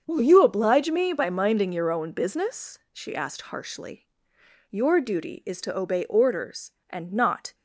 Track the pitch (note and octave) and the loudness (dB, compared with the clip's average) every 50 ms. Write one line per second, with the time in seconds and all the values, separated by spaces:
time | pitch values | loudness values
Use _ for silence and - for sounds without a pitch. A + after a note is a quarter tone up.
0 | _ - E4 D4+ A#3 C4+ F4 G4 E4 A3 - G3+ A3 G#3+ B3 D4 C#4+ E4 D#4+ F4 | _ -4 0 2 6 8 10 10 8 6 4 2 2 4 4 4 4 2 -2 0
1 | F#4 F#4 E4+ C#4 C#4 F3+ F3+ F#3 G3 G#3 A3+ G#3 G3 F#3 F3 E3+ E3+ E3 E3 E3 | 0 0 0 -2 -2 -2 0 0 2 2 2 2 0 0 -2 -2 0 0 -2 -2
2 | D#3 E3 D#3 - E3 G3 - D4+ F#4+ A#4+ - - - - - - _ _ _ - | -4 -6 -4 -4 -4 -2 -2 -4 -4 -4 -6 -10 -16 -18 -18 -20 _ _ _ -14
3 | - - - D#3 C#3+ - - - - - - C3 B2 - - - - - - - | -12 -10 -6 -6 -6 -6 -8 -14 -14 -12 -12 -12 -10 -12 -14 -14 -14 -14 -16 -18
4 | _ _ _ _ _ _ _ _ _ _ _ _ _ _ - G3 B3 D4 F4 F4 | _ _ _ _ _ _ _ _ _ _ _ _ _ _ -4 0 2 2 2 2
5 | B3+ A3+ G3+ E3 - - - - _ - F3+ - - - - F#3+ F#3+ F3 F#3 F3+ | 2 0 -4 -4 -4 -8 -14 -12 _ -10 -10 -8 -8 -6 -6 -6 -4 -2 -2 -4
6 | - - - G#3+ B3 C4 G#3+ E3 G#2+ - - - - - _ _ _ _ - F3+ | -4 2 4 4 4 4 2 -4 -8 -8 -12 -16 -18 -18 _ _ _ _ -12 -12
7 | E3 F3 F#3+ A3+ B3 F#3 - - - - _ _ | -10 -6 -2 0 0 0 0 -4 -10 -18 _ _